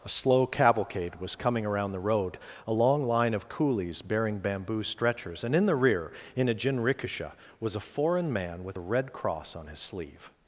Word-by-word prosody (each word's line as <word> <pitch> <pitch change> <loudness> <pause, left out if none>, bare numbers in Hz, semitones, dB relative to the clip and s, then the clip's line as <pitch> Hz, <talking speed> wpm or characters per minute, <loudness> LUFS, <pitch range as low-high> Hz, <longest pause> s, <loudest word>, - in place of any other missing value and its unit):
A - - -11
slow 130 -1 +4
cavalcade 90 -8 +2
was 90 +1 -4
coming 120 -3 0
around 100 -1 -1
the 95 - -5
road, 100 -1 0 0.3
a 110 - -1
long 130 +6 +4
line 115 -1 +3
of 100 - -6
coolies 100 - -1
bearing 110 -1 -1
bamboo 100 +3 -3
stretchers, 110 -3 -1
and 120 - -2
in 185 +6 +5
the 190 - +4
rear, 135 -1 +3 0.2
in 130 -1 +2
a 115 - +2
jinrikisha, 130 +2 -1 0.3
was 110 -1 -3
a - - -2
foreign 160 - 0
man 90 -3 -4
with 95 0 -9
a - - -6
red 125 +8 -1
cross - - -5
on - - -13
his - - -11
sleeve. - - -8
115 Hz, 195 wpm, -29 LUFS, 100-130 Hz, 0.3 s, in